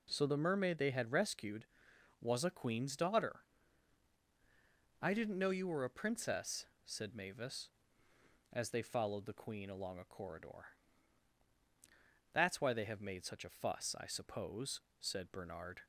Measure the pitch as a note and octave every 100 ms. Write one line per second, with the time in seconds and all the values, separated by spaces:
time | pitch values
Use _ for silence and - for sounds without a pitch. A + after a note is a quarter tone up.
0 | - - C#3+ C#3+ E3 G3 F#3 D#3+ C#3 B2+
1 | A#2 D3 G#3 - G#2 G#2 - - - -
2 | - _ A#2 B2 F3 - B2+ A2+ C#3 C#3
3 | E3+ A3 - - _ _ _ _ _ _
4 | _ _ _ _ - - _ _ _ _
5 | D#3+ G3+ A3 F#3 F#3+ F#3 F#3 D#3 B2+ -
6 | G#3+ A#3 - F#2 - - - _ - -
7 | G#2+ A2+ F#2+ G2 B2 - - _ _ _
8 | - - - _ _ B2 A2 A#2+ A2 B2
9 | G#2+ G#2 G#2+ - - G#2+ G2 F#2+ F#2 F2+
10 | F2+ - F#2+ D#2+ D2 - - - _ _
11 | _ _ _ _ _ _ _ _ - -
12 | - _ _ C#3+ F3 - C3+ A2+ G#2 G#2
13 | G2+ F#2 - - F2 - A2 - - -
14 | - - - - F2 G2 C3+ - _ _
15 | - G2 F2 F#2+ E2+ E2+ F2+ F#2